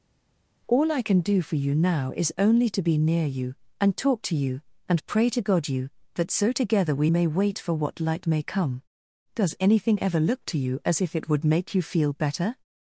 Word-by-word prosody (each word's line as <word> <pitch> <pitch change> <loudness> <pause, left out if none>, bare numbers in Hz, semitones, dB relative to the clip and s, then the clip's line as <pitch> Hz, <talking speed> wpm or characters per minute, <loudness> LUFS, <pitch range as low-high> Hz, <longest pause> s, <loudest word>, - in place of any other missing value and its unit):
All 295 +6 +3
I 275 -5 0
can 195 -5 +3
do 190 +1 +1
for 155 - -4
you 140 0 0
now 155 -5 +1
is 160 -2 0
only 230 +3 +4
to 195 - -1
be 165 -3 +1
near 160 +1 +2
you, 130 -2 -5 0.2
and 200 -2 +3
talk 260 -5 0
to 170 - -2
you, 135 -1 -2 0.3
and 170 -3 +1
pray 225 +3 +2
to 245 -1 -2
God 180 -7 +1
you, 130 0 -3 0.2
that 170 0 -2
so 210 +4 +2
together 205 - +1
we 150 +3 +2
may 170 +1 +3
wait 195 +5 0
for 170 - -3
what 155 +1 -3
light 160 +2 -3
may 155 -2 +1
come. 140 -9 -3 0.5
Does 190 -8 0
anything 210 +2 +3
ever 175 -5 +1
look 245 +12 0
to 155 - -2
you 130 0 -2
as 170 0 +1
if 175 -3 -2
it 160 - -4
would 150 -1 +1
make 160 +5 +1
you 185 - +3
feel 155 -3 0
better?" 160 - -2
170 Hz, 220 wpm, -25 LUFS, 150-200 Hz, 0.5 s, only